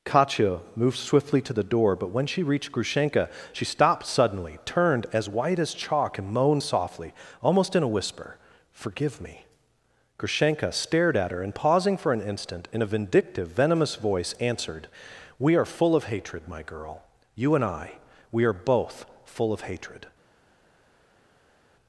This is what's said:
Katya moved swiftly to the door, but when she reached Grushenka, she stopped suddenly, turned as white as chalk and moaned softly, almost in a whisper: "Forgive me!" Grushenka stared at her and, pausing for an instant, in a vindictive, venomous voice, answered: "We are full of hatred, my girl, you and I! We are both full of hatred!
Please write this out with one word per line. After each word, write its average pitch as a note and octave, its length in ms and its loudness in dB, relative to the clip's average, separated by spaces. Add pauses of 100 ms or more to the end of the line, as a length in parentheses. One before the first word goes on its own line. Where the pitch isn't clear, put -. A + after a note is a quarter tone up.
Katya A2 560 4 (160)
moved B2 220 2
swiftly - 440 2
to - 120 -10
the G#2+ 100 0
door, G#2+ 320 2
but F#2 140 -6
when B2 160 -2
she E3 160 -4
reached C#3+ 300 -2
Grushenka, A#2+ 580 0 (240)
she - 120 -4
stopped D#3+ 420 2
suddenly, F#2+ 580 0
turned D#3+ 480 2
as G#2+ 160 -2
white C3+ 300 -2
as D#3 160 -2
chalk C#3 420 -2
and G2 140 -8
moaned C3+ 320 2
softly, F2 520 -4 (280)
almost F3+ 340 2
in E3+ 80 4
a B2+ 40 0
whisper: - 500 -4 (340)
"Forgive - 480 -6
me!" E2 260 -16 (720)
Grushenka D3 540 0
stared D#3+ 460 2
at F2+ 140 0
her F2+ 100 -6
and, G2 120 -6
pausing F3+ 440 2
for C#3+ 160 0
an A2 80 -2
instant, G2 500 -8
in A2+ 100 -2
a G#2 80 0
vindictive, G#2+ 600 0
venomous D3+ 460 2
voice, G2 440 -2
answered: G#2+ 480 -4 (500)
"We D#3 180 4
are B2 100 4
full E3+ 300 2
of C#3 100 2
hatred, F2+ 420 -8
my E2 140 -12
girl, D2+ 420 -12 (320)
you C#3 180 2
and C3 100 2
I! E2 340 -6 (340)
We A#2 140 2
are A2 80 2
both G#2 520 0 (200)
full A2+ 260 -2
of G2+ 100 -4
hatred! - 480 -12 (1800)